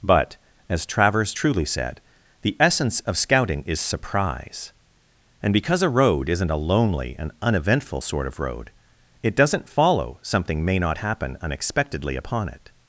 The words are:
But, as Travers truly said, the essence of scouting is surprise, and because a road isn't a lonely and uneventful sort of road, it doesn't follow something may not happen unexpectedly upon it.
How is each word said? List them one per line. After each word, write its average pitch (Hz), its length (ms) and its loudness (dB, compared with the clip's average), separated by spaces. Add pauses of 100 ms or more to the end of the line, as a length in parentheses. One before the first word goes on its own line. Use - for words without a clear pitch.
But, 90 340 4 (320)
as 85 160 -2
Travers 104 480 2
truly 113 340 0
said, - 360 -6 (420)
the 107 160 0
essence 156 420 2
of 92 160 -2
scouting 101 500 2
is 82 140 -2
surprise, - 920 -4 (720)
and 101 100 2
because 165 300 2
a 175 60 2
road 107 400 4
isn't 87 220 0
a 78 60 0
lonely 80 600 0
and 78 120 -6 (120)
uneventful 104 580 0
sort 67 280 -4
of 67 120 -8
road, 60 320 -6 (520)
it 113 120 0
doesn't - 340 2
follow 113 520 0
something 82 440 -2
may 92 140 0
not 82 200 -2
happen 73 440 -6
unexpectedly 71 760 -4
upon 104 320 -4
it. - 220 -18 (180)